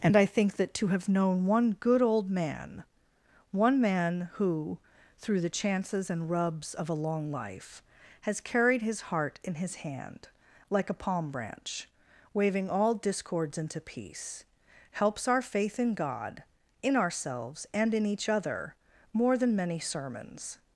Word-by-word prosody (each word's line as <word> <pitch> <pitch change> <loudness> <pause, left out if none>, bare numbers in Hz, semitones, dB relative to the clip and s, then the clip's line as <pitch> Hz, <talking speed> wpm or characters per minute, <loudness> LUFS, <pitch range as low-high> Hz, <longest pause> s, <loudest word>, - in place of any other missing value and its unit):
And 210 - +7
I 200 - +9
think 200 -1 +2
that 190 -2 0
to 215 - +1
have 195 +1 0
known 190 -1 +4
one 225 +3 +5
good 245 +6 +4
old 220 -5 +4
man, 170 -6 -4 0.7
one 235 +7 +5
man 175 -5 +2
who, 170 -7 -1 0.4
through 205 -5 0
the 170 - 0
chances 195 +1 -1
and 165 -3 -3
rubs 170 -3 -1
of 165 - -6
a 165 - 0
long 155 -1 -3
life, 100 -9 -9 0.4
has 210 -1 -2
carried 245 +1 +4
his 220 -1 -2
heart 155 -5 -3
in 185 -2 -5
his 180 +2 -5
hand, 145 -5 -11 0.4
like 200 -1 +1
a 205 - -2
palm 175 -6 -2
branch, 125 -6 -7 0.5
waving 195 -2 +2
all 215 +5 +3
discords 175 -6 -2
into 160 0 -5
peace, 155 - -10 0.5
helps 210 +4 +1
our 250 +1 +5
faith 210 -3 -2
in 240 -2 +2
God, 205 - -5 0.4
in 270 +1 +3
ourselves, 145 - -2
and 220 +2 +2
in 220 -1 +2
each 205 +1 -2
other, 215 -1 -1 0.4
more 245 +3 +4
than 245 -3 +3
many 175 -4 -1
sermons. 135 -4 -7
195 Hz, 155 wpm, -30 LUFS, 170-215 Hz, 0.7 s, I